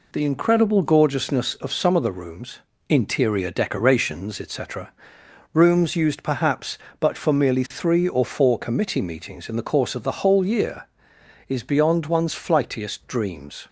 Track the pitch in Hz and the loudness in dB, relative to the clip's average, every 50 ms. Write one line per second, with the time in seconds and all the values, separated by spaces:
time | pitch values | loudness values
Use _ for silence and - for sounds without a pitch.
0 | _ _ - 151 151 143 139 135 - - 226 214 226 202 214 202 160 - 156 156 | _ _ -4 -2 -2 -2 -2 -2 2 2 4 4 4 4 4 2 4 6 6 6
1 | 156 147 139 135 - - 143 127 - - - - - 135 - - - 180 185 175 | 6 6 4 -2 -2 0 -2 0 0 -2 -6 -6 -8 -8 -6 0 0 2 2 2
2 | 123 107 92 90 87 85 82 90 117 - - - _ _ _ _ _ _ 156 135 | 0 0 -4 -6 -10 -12 -12 -12 -14 -14 -16 -20 _ _ _ _ _ _ 2 2
3 | 107 - - - 127 110 107 98 90 90 90 - 110 - - - 107 127 135 117 | 2 0 0 0 0 2 2 0 -2 -2 -2 -2 -2 -2 -2 2 4 4 4 4
4 | - - 76 85 95 104 104 - 90 - - - 87 - - 98 90 - _ _ | 0 -4 -6 -8 -8 -8 -8 -10 -12 -12 -10 -10 -10 -8 -10 -12 -12 -12 _ _
5 | - - - - - - - - - _ _ 156 170 175 175 175 175 151 - 170 | -20 -20 -20 -20 -20 -20 -20 -20 -20 _ _ 4 4 6 6 4 2 0 0 0
6 | 160 156 143 - - - 143 - 170 151 127 - - - - - - - - _ | 0 0 -2 -2 -4 -4 -2 0 0 0 0 -2 -6 -12 -12 -14 -16 -20 -6 _
7 | - 151 - - - 156 143 143 143 131 127 131 127 - - - - 165 170 175 | -2 -2 -2 0 0 0 2 4 2 2 2 0 -2 -4 -8 -4 -2 0 2 2
8 | 175 180 - 127 123 - - - 143 127 120 - - - 117 156 208 - - 143 | 0 0 0 0 -2 -2 2 2 2 2 2 0 -2 -4 -2 -2 -2 -2 -2 -4
9 | 101 87 82 80 - - - 87 - - 113 117 117 - - 143 123 - - 127 | -4 -4 -6 -10 -12 -14 -14 -14 -10 -6 -6 -6 -4 0 0 0 0 0 -4 -4
10 | 107 131 - - - 196 196 196 185 190 233 233 131 80 - - - _ _ _ | -4 -6 -6 0 2 2 2 2 2 0 0 -2 -2 -4 -6 -12 -16 _ _ _
11 | _ _ _ _ _ - - - _ _ 131 123 - - 147 143 151 160 170 170 | _ _ _ _ _ -20 -20 -20 _ _ -6 -6 -2 0 2 2 4 4 2 0
12 | 151 151 170 165 165 160 - - - - 165 147 120 - - 113 104 101 - - | 0 0 0 0 0 -2 -4 -8 -2 2 2 2 2 0 -6 -8 -8 -8 -8 -12
13 | _ - - 123 107 98 85 76 71 73 - - - - | _ -4 -2 -2 -2 -2 -4 -8 -14 -16 -16 -16 -18 -18